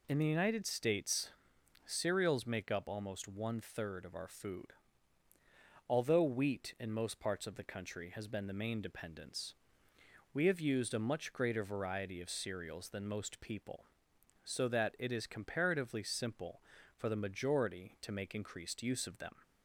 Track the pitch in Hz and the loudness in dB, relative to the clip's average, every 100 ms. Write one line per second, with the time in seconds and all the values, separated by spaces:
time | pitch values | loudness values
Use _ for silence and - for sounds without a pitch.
0 | - 143 156 156 202 226 - - 113 101 | 0 2 4 4 2 2 -2 2 2 2
1 | - - - - _ _ _ - - - | 2 -2 -2 -12 _ _ _ -20 -6 0
2 | 170 190 175 131 117 113 - 101 87 101 | 2 6 6 4 2 -2 2 0 0 -4
3 | 98 92 - 98 110 117 - - 104 92 | -4 -4 -8 -2 0 -2 -4 -4 -2 -4
4 | 90 85 87 - 104 90 - - _ _ | -8 -8 -8 -6 -6 -6 -8 -18 _ _
5 | _ _ _ - _ - - - - 123 | _ _ _ -20 _ -20 -20 -20 2 2
6 | 123 165 160 123 143 120 - - 117 110 | 6 6 6 4 2 2 -6 -6 -2 0
7 | 113 - 110 98 - 95 - 98 90 92 | -2 -2 -2 0 -4 -8 -8 -8 -8 -8
8 | 87 110 104 107 98 98 113 113 95 - | -8 -8 -4 -4 -2 -2 -2 -2 -4 -8
9 | 85 80 76 - - - _ _ - - | -10 -10 -8 -8 -8 -12 _ _ -20 -20
10 | - - _ 135 170 180 151 131 117 117 | -20 -20 _ 2 4 4 4 4 2 0
11 | 110 156 - - 123 110 98 101 92 95 | 2 0 -4 0 2 2 0 -2 0 -2
12 | 95 87 87 - 98 92 82 80 - 104 | -2 -6 -6 -6 -4 -4 -6 -8 -6 -4
13 | 101 104 98 - - 104 - - - _ | -2 -2 -4 -8 -6 -6 -6 -12 -14 _
14 | _ _ _ _ - - 127 120 107 - | _ _ _ _ -6 0 2 4 2 0
15 | 123 120 - 113 104 - 180 156 123 113 | -2 -2 -4 -8 -4 0 2 2 0 -2
16 | 98 - 120 - 85 - - - - _ | -2 -2 -2 -2 -10 -10 -20 -20 -20 _
17 | 117 107 101 98 131 147 110 90 92 - | 0 2 0 0 4 4 4 0 -12 -10
18 | - 98 98 107 101 92 85 - 117 127 | -4 -2 -2 -4 -6 -8 -8 -4 0 0
19 | - 85 82 - _ _ | -2 -6 -10 -10 _ _